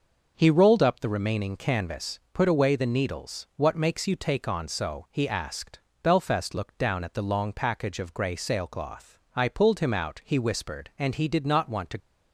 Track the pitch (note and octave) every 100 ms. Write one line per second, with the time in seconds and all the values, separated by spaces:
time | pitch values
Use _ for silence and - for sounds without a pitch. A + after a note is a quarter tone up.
0 | _ _ _ _ D#3+ D#3 G3+ A3+ B2+ -
1 | A#2 G#2 G#2 A2 G2 G2 - A#2 F2 D2
2 | - - _ - F#3 D#3 C#3 C#3 B2+ B2
3 | C3+ D#2 - - - - D3 D#3+ D#3+ -
4 | - F3+ - C#3 - F2 D#2 - F2+ C#2+
5 | - - C#3 G2 D2 - - - _ _
6 | E3 F#3 - A2 - - G2 _ B2 F#2
7 | F2 - G2+ G2+ G#2 - B2+ A2 G#2+ F2+
8 | F2 - F#2+ F2 - G#2+ F2 - D2 -
9 | - _ _ - B2 - G#3+ G#3+ C#3 G2+
10 | D#2+ - - C#3+ A2+ - - D2 - -
11 | C#3 B2 D#3 E3 C#3 D3+ D3+ G#2+ F2 G#2+
12 | _ _ _